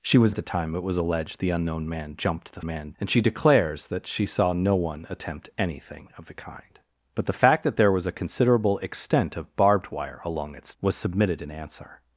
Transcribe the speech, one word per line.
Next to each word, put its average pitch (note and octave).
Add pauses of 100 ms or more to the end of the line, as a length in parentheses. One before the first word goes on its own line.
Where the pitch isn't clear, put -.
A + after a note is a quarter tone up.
She -
was A2
at G#2
the F2
time D#2+
it F2
was F#2
alleged E2
the F#2
unknown E2
man D#2
jumped E2
the -
man, D#2
and G2
she A#2+
declares G#2
that F#2
she -
saw F2+
no F#2
one E2
attempt D#2
anything D2+ (100)
of E2+
the F#2+
kind, - (360)
but F#2+
the -
fact C3
that C3+
there G#2
was F#2
a F2
considerable G#2+
extent -
of -
barbed G2
wire C#2+
along D2+
its -
was -
submitted F2+
in D2+
answer. D2+ (160)